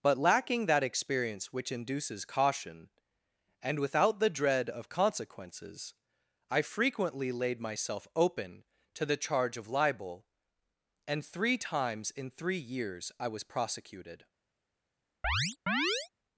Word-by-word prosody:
But 140 Hz, -1 st, +5 dB
lacking 225 Hz, -, +4 dB
that 145 Hz, -7 st, +5 dB
experience 120 Hz, -6 st, -1 dB
which 130 Hz, 0 st, -4 dB
induces 125 Hz, -3 st, -4 dB
caution, 135 Hz, -13 st, 0 dB, 0.7 s
and 150 Hz, -, -1 dB
without 195 Hz, +10 st, +4 dB
the 220 Hz, 0 st, +5 dB
dread 135 Hz, -4 st, +2 dB
of 120 Hz, -, -9 dB
consequences, 195 Hz, +5 st, -2 dB, 0.6 s
I -, -, +4 dB
frequently 185 Hz, -, 0 dB
laid 125 Hz, -1 st, -2 dB
myself 105 Hz, -2 st, -4 dB
open 165 Hz, -, +1 dB, 0.3 s
to 155 Hz, -, -1 dB
the 145 Hz, -1 st, +2 dB
charge 125 Hz, -5 st, 0 dB
of 110 Hz, -2 st, -10 dB
libel 135 Hz, -9 st, 0 dB, 0.8 s
and 145 Hz, 0 st, -2 dB
three 230 Hz, +7 st, +2 dB
times 120 Hz, -, -2 dB
in 135 Hz, -1 st, -9 dB
three 175 Hz, +9 st, -2 dB
years 120 Hz, -, -6 dB
I 120 Hz, -, -2 dB
was 110 Hz, -3 st, -6 dB
prosecuted. -, -, -6 dB
135 Hz, 115 wpm, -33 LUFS, 120-160 Hz, 0.8 s, But